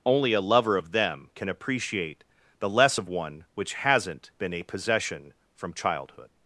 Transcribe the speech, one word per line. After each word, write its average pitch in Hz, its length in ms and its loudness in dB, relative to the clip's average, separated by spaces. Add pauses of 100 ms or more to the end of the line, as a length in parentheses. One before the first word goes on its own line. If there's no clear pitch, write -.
Only 131 280 2
a 101 80 2
lover 110 360 4
of 82 160 -4
them 82 440 -2
can 98 120 -6
appreciate 95 760 -6 (360)
the 104 100 -2
less 127 300 6
of 92 120 -8
one 80 460 -8
which 98 200 -6
hasn't 104 640 0
been 90 140 -4
a 87 100 -6
possession 98 720 -4 (220)
from 90 180 -10
childhood. 71 580 -6 (160)